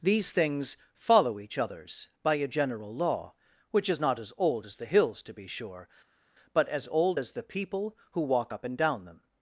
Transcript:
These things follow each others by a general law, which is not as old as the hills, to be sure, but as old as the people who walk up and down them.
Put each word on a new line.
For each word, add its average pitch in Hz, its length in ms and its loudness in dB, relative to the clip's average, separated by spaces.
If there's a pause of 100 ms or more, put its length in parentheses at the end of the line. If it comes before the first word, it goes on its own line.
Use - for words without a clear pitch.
These 202 280 4
things 143 460 0 (160)
follow 135 460 4
each 104 180 -8
others 98 500 -6 (160)
by 156 120 4
a 147 120 -2
general 123 460 -2
law, 120 420 -2 (340)
which 196 200 2
is 160 100 0
not 135 180 2
as 113 200 -10
old 131 280 2
as 101 120 -6
the 120 80 -10
hills, 139 380 4
to 110 100 -12
be 98 140 -12
sure, 92 400 -10 (640)
but 151 160 4
as 143 200 -6
old 170 320 0
as - 140 -4
the - 120 -8
people 196 520 -6 (160)
who 170 100 -2
walk 127 320 0
up 107 140 -10
and 123 120 -6
down 139 280 0
them. 85 180 -20 (200)